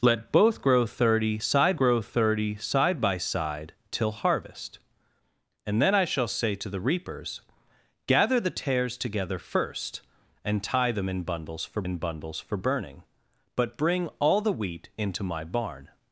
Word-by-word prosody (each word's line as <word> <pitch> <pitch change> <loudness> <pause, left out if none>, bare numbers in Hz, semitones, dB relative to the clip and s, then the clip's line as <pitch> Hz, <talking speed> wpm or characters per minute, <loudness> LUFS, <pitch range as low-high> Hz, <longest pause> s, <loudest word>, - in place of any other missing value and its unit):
Let 115 -2 +3
both 220 +1 +5
grow 125 -3 +5
thirty 110 -2 +2
side 140 - +3
grow 120 -3 +4
thirty 110 -1 +1
side 135 - +1
by 100 -5 +2
side 75 -3 -3 0.2
till 110 -1 0
harvest; 110 - -2 0.9
and 105 +2 +1
then 195 - +5
I 200 -2 +5
shall 130 -8 0
say 110 -2 0
to 100 +1 -7
the 95 -1 -4
reapers, 170 - -3 0.7
Gather 255 -2 +5
the 185 -5 -1
tares 125 -3 -1
together 100 -7 -3
first, - - -3 0.4
and 105 -1 -1
tie 125 +2 +1
them 100 -4 -3
in 95 -1 -3
bundles 80 -2 -5
for 105 - -5
in 90 -1 -4
bundles 80 -2 -5
for - - -5
burning; - - -3 0.5
but 120 -1 -1
bring 175 +3 +1
all 155 +8 +4
the 210 -2 +1
wheat 90 -5 -6
into 100 -3 -3
my 85 -4 -4
barn.' 80 - -5
110 Hz, 160 wpm, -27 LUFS, 95-130 Hz, 0.9 s, both